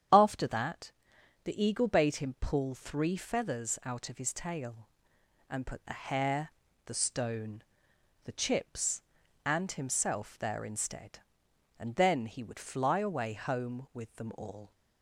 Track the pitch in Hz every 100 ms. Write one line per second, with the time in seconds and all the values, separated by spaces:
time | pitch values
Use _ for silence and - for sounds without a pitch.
0 | _ 202 208 - 135 110 135 - - _
1 | _ - - _ - - 208 208 240 180
2 | 151 - 139 123 - 147 135 131 - 143
3 | 160 185 - 233 214 120 113 - 131 120
4 | - 123 127 - 175 170 120 113 - _
5 | _ _ _ _ _ 135 127 - - -
6 | - 135 139 139 156 _ _ _ - 117
7 | - - 120 113 110 107 - _ _ _
8 | _ _ - - - 240 - - - -
9 | _ _ _ _ 143 156 190 - 131 -
10 | 202 104 107 - 113 107 110 107 - -
11 | 104 - _ _ _ _ _ - 113 117
12 | 185 151 110 - 110 - - 131 135 185
13 | 208 156 113 104 - 127 123 123 135 120
14 | 113 - 113 - 107 101 101 _ _ _